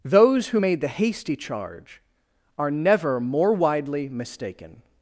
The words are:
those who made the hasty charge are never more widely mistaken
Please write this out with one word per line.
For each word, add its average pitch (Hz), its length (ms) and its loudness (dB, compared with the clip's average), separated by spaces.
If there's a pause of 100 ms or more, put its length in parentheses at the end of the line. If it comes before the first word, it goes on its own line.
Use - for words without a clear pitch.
those 226 440 6
who 220 140 0
made 185 220 0
the 143 80 -2
hasty 185 480 -4
charge 95 680 -12 (540)
are 147 140 -2
never 156 500 2
more 147 320 0
widely 147 560 -2
mistaken 113 760 -12 (200)